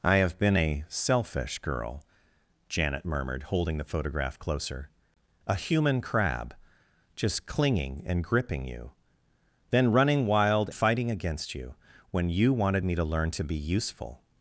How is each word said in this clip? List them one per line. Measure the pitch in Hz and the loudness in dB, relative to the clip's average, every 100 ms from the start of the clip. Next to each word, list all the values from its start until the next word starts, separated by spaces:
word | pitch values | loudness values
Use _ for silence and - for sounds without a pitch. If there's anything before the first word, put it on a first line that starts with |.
"I | - 95 | 4 4
have | 92 - | 4 2
been | 101 98 | 4 4
a | 80 73 73 | 2 0 -6
selfish | - - 127 110 67 62 - | -6 0 0 0 -4 -6 -6
girl!" | 78 64 57 67 - _ _ _ _ _ _ | -4 -4 -6 -10 -16 _ _ _ _ _ _
Janet | - 76 69 | -2 0 -2
murmured, | 87 76 65 65 | -4 -4 -4 -6
holding | - 92 82 76 | -2 -2 0 -2
the | |
photograph | 71 80 76 71 67 - | -4 -4 -4 -4 -4 -6
closer, | - 73 - 65 69 _ _ _ _ _ | -6 -4 -6 -10 -14 _ _ _ _ _
"a | - | -4
human | 98 - 160 151 127 | -4 0 2 2 0
crab; | - 117 95 60 58 - - _ _ _ _ | 0 0 0 -2 -8 -14 -20 _ _ _ _
just | - 110 - | -4 -2 -2
clinging | - - 143 107 67 67 | -4 0 2 2 -2 -6
and | - 87 | -2 -2
gripping | 82 117 123 73 64 | 2 0 0 -6 -6
you. | 60 57 _ _ _ _ _ _ _ _ | -10 -14 _ _ _ _ _ _ _ _
Then | 123 123 | 4 6
running | 120 139 143 | 6 4 2
wild | 113 104 104 107 107 | 4 4 4 2 0
fighting | - 110 117 120 | 0 2 2 -2
against | 107 87 76 - | -2 -4 -4 -6
you | 69 64 - _ - _ | -10 -10 -14 _ -20 _
when | 90 87 | 0 0
you | 87 120 | 4 4
wanted | 127 98 95 | 4 2 2
me | 90 85 | 0 0
to | |
learn | 78 80 80 | 0 0 0
to | - | -2
be | 76 78 | -4 -4
useful! | 76 95 - - 57 60 _ _ | 0 -2 -2 -10 -14 -14 _ _